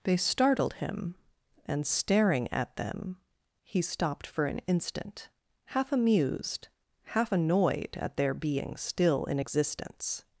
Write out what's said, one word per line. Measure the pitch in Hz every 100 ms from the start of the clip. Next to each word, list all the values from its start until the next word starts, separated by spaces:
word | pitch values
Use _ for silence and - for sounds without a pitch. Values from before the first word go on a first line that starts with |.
They | - 185
startled | - - 262 269 131
him | - - - 175 175 _ _ _ _
and, | - 147
staring | 151 - - 202 208 135 120
at | - 123
them, | - - - 185 185 _ _ _ _
he | _ 185
stopped | 165 - 160 143 -
for | - 143
an | - -
instant, | 175 - - 208 - - _ _ _ -
half | 262 262
amused, | 262 226 208 135 - - - - _ _ _
half | - 220 233
annoyed | 185 160 185 180 - - -
at | 143 -
their | 139
being | 139 151 139 - -
still | - - 175 139 -
in | 139
existence. | 135 147 147 - - - - - _ _